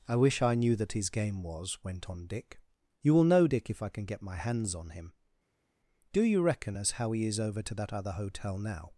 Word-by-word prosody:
"I 120 - -1
wish 135 +2 +5
I 120 -1 +4
knew 120 0 +3
that 110 0 -3
his 105 -4 -1
game 105 -4 -3
was," 85 +2 -7
went 90 -2 -9
on 85 -2 -10
Dick. - - -10 0.4
"You 150 - +6
will 165 +1 +8
know 175 0 +8
Dick 130 -7 -1
if 110 - -7
I 105 - -4
can 105 0 -8
get 105 0 -8
my 95 -2 -10
hands 115 -4 -2
on 80 -1 -12
him. 85 +1 -15 1.0
Do 205 +3 +4
you 210 -5 +4
reckon 130 -12 0
as 100 -1 +1
how 115 -2 -3
he 110 0 -1
is 110 +1 -1
over 110 0 -3
to 115 +1 -7
that 105 0 -6
other 100 -1 -5
hotel 100 -1 -7
now?" 100 -5 -7
105 Hz, 240 wpm, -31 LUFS, 95-120 Hz, 1.0 s, will